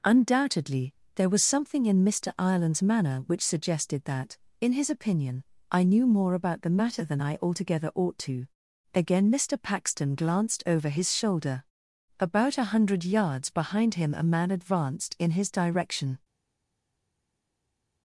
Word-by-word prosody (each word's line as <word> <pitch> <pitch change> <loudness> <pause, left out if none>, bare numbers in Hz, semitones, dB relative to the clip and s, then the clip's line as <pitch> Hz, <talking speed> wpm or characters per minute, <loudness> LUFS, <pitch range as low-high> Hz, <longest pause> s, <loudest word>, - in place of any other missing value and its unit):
Undoubtedly, 205 - +3 0.2
there 190 -2 +2
was 205 0 +4
something 280 -1 +2
in 195 -3 +4
Mister 205 +1 0
Ireland's 180 -4 +1
manner 190 -10 +2
which 170 0 0
suggested 155 -4 -2
that, 135 -3 -6 0.2
in 240 +1 +2
his 285 +2 0
opinion, 150 - -3 0.3
I 180 0 +4
knew 215 +8 +5
more 195 -6 +3
about 180 -2 -3
the 170 - -1
matter 220 +2 0
than 145 -3 -3
I 145 +1 -3
altogether 170 -3 -2
ought 180 -2 -1
to." 130 -3 -6 0.5
Again 185 +3 +3
Mister 280 +3 +1
Paxton 155 - -2
glanced 170 +10 0
over 160 -3 +1
his 175 +5 +1
shoulder. 155 - -1 0.6
About 210 +9 +1
a 245 -5 0
hundred 200 -4 +2
yards 180 -10 0
behind 210 +7 0
him 160 -4 -1
a - - -7
man 165 +2 +1
advanced 180 -3 -2
in 170 0 0
his 195 +3 0
direction. 170 -7 -2
180 Hz, 145 wpm, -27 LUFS, 155-210 Hz, 0.6 s, knew